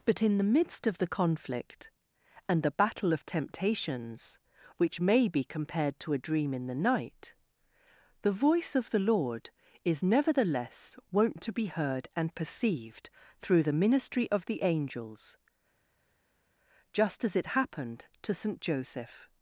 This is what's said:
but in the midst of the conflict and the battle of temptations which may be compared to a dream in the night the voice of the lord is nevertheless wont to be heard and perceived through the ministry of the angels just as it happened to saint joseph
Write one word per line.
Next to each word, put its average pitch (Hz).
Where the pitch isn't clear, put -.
but 214
in 208
the 196
midst 247
of 202
the 180
conflict -
and 165
the 147
battle 196
of 151
temptations 147
which 170
may 214
be 143
compared 151
to 156
a 143
dream 151
in 127
the 127
night 170
the 202
voice 294
of 254
the 214
lord 175
is 165
nevertheless 190
wont 208
to -
be 220
heard 139
and 165
perceived 156
through 170
the 147
ministry 233
of 190
the -
angels 127
just 208
as 202
it 180
happened 123
to 202
saint 202
joseph 131